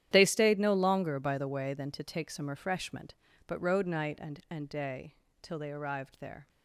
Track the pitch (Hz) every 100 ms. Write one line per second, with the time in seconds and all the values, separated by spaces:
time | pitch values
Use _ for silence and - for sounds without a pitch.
0 | _ 196 190 - 220 202 208 196 190 190
1 | 170 139 139 139 139 139 135 135 139 -
2 | 147 175 151 - 143 139 190 185 - -
3 | - - _ _ - 165 175 190 180 160
4 | 151 147 156 143 _ 160 143 147 139 131
5 | 147 _ _ _ - 160 147 147 147 139
6 | 131 - 139 - 139 _